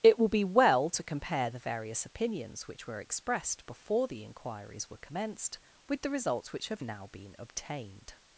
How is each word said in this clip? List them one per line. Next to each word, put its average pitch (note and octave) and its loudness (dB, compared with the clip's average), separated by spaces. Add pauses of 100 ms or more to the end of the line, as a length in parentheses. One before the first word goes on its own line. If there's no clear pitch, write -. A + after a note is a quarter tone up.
It A3 12
will A3+ 6
be G#3 4
well F3+ 6
to D#3+ -4
compare C#3 -2
the A#2+ -10
various A2+ -6
opinions F#3+ -4
which - -12
were A2 -6
expressed - -4
before B3 -2
the A2 -10
inquiries G#2+ -10
were - -14
commenced, - -8 (280)
with C#4+ -4
the C#4 -4
results A3+ -2
which - -8
have - -8
now G#2 -10
been G2 -16
obtained. A2 -12 (240)